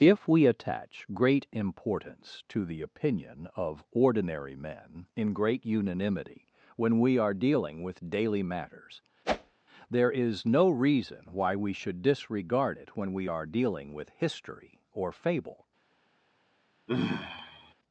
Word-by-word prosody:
If 205 +3 +8
we 160 -3 +8
attach 120 - -2
great 130 +3 +4
importance 100 -6 -5
to 110 -4 -2
the 80 -2 -8
opinion - - -4
of 75 0 -5
ordinary 90 - +2
men 75 +4 -14
in 105 -3 -1
great 110 +5 0
unanimity 100 -3 -2 0.3
when 115 0 +4
we 130 +1 +5
are 105 -3 +2
dealing 95 - +1
with 90 -1 -9
daily 105 +2 0
matters, 90 -2 -8 0.9
there 120 0 +4
is 115 -7 -1
no 180 +11 +6
reason 135 - +1
why 95 +1 0
we 100 -1 -2
should 90 -2 -7
disregard 110 -10 +1
it - - -19
when 95 -1 -4
we 95 -1 -3
are 80 -3 -3
dealing 75 - -2
with 75 - -12
history - - -6
or - - -4
fable. - - -4
105 Hz, 125 wpm, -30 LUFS, 90-120 Hz, 0.9 s, If